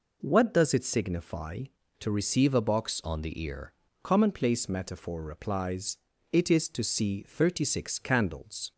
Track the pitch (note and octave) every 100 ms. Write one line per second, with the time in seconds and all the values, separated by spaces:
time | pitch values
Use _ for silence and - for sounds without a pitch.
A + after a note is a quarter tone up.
0 | _ _ C#3+ F3+ A#3+ E3+ D#3 B2+ - A#2
1 | F#2+ F2 - E2 D#2 G2 C3+ _ _ _
2 | A2 G#2 - B2+ C#3 C3 G#2+ G#2+ - -
3 | E2 D#2+ D#2 - D2+ C#2 C#2 _ _ _
4 | - F#3+ G#3+ - B2 A#2 - F#2 - F2+
5 | - E2 D#2 D2+ - G2 F#2 F#2 G2 -
6 | _ _ _ E3+ F3 E3 - - A2 -
7 | G#2 G2 - - E3+ F3 D3 F2+ - -
8 | - B2+ G2 D2 - - -